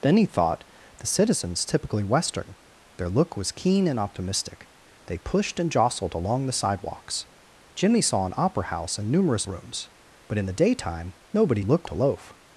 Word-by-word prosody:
Then 200 - +6
he 220 - +7
thought 85 - 0 0.3
the - - -9
citizens 85 0 +2
typically 105 -1 -1
Western. 100 - 0 0.4
Their 90 -1 -4
look 155 - +1
was 100 -2 -1
keen 190 0 +2
and 135 -8 0
optimistic; 95 -2 -4 0.4
they - - -6
pushed 195 0 -1
and 170 -2 0
jostled 125 -3 +2
along 115 +11 -1
the 130 - -2
sidewalks. 100 -5 -2 0.5
Jimmy 205 +4 +4
saw 95 - +3
an 90 - -5
opera - - 0
house - - -4
and 105 +1 -5
numerous 165 - +3
rooms, - - -8 0.4
but 105 - -2
in 100 - -1
the 95 - -4
daytime 90 - 0 0.2
nobody 210 - +3
look 155 - +1
to - - -9
loaf. - - -1
110 Hz, 170 wpm, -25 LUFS, -, 0.5 s, he